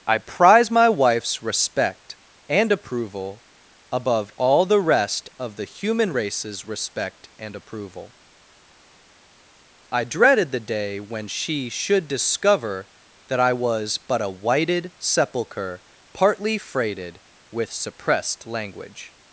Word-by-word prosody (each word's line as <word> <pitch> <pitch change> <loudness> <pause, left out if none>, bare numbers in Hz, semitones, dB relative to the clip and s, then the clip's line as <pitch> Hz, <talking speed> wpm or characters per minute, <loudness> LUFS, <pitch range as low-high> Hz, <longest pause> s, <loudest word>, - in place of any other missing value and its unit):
I 110 0 +4
prize 215 - +6
my 230 0 +7
wife's 125 - +2
respect - - -1 0.3
and 210 +2 +3
approval 110 - -4 0.5
above 120 -5 -1
all 135 +8 +4
the 205 +1 +4
rest 155 - +1
of 120 -5 -9
the - - -6
human 220 -2 -2
race's 105 - -4
respect 110 -1 -7
and 110 -2 -12
approval. 100 -2 -14 1.7
I - - 0
dreaded - - +4
the 125 - -2
day 105 -2 -5
when 105 0 -9
she 140 +1 -4
should 195 +4 0
discover 120 - +1 0.4
that 130 -1 -1
I 125 0 +4
was 115 -4 -1
but - - -3
a 100 - -4
whited 165 - -1
sepulchre 90 -1 -2 0.3
partly 210 +2 +1
freighted 95 - -5 0.3
with - - -5
suppressed - - -2
language. 110 -4 -10
120 Hz, 120 wpm, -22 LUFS, -, 1.7 s, my